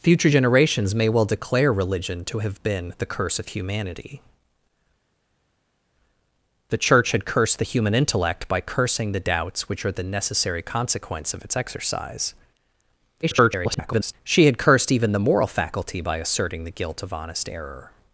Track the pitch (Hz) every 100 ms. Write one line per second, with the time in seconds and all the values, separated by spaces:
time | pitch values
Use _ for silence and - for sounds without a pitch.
0 | 170 170 135 143 127 127 156 - 101 110
1 | 110 113 107 - - 123 143 98 92 92
2 | 90 87 85 110 104 101 107 95 87 -
3 | - - 92 - - 101 95 104 98 85
4 | - 139 _ _ _ _ _ _ _ _
5 | _ _ _ _ _ _ _ _ _ _
6 | _ _ _ _ _ _ _ 113 - 127
7 | 117 113 - - 113 - 110 127 104 113
8 | 143 104 85 87 - 92 - - 123 -
9 | 107 95 87 85 82 - - 98 101 92
10 | 92 101 - - - 85 - 117 123 -
11 | - 80 76 95 - 131 - - - -
12 | - - - - _ _ _ _ _ _
13 | _ _ 160 - 117 98 87 - - -
14 | - - - - 151 120 - 127 - 127
15 | 110 101 107 190 127 - 82 98 - 92
16 | 85 80 80 - 92 85 82 - 85 80
17 | 87 80 82 82 - 82 71 67 - _
18 | _